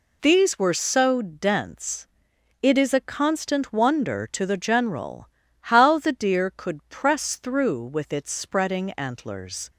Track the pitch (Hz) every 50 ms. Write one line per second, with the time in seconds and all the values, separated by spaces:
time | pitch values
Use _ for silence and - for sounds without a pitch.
0 | _ _ _ _ - 285 339 370 392 381 - - 196 180 160 - - - - 262
1 | 262 262 254 247 220 175 151 147 - 196 208 165 107 87 76 _ - - - -
2 | - _ _ _ _ _ _ _ _ _ _ _ - 262 269 269 277 254 - 262
3 | _ - - - 285 302 320 294 - - 294 285 262 - - 214 226 262 311 311
4 | 240 151 110 98 107 - - - 196 185 202 180 - - 226 240 247 226 165 120
5 | 95 69 62 60 - _ _ _ _ _ _ _ - - 233 233 254 294 320 311
6 | - 320 269 _ 220 196 185 180 185 190 _ - - 185 165 143 _ _ - -
7 | - 277 302 269 - - - - - 254 254 277 277 233 147 117 117 123 143 156
8 | 147 _ 156 143 - - - - - _ - 196 190 190 190 185 190 190 - -
9 | 143 131 123 - - 113 101 95 92 92 95 - - - _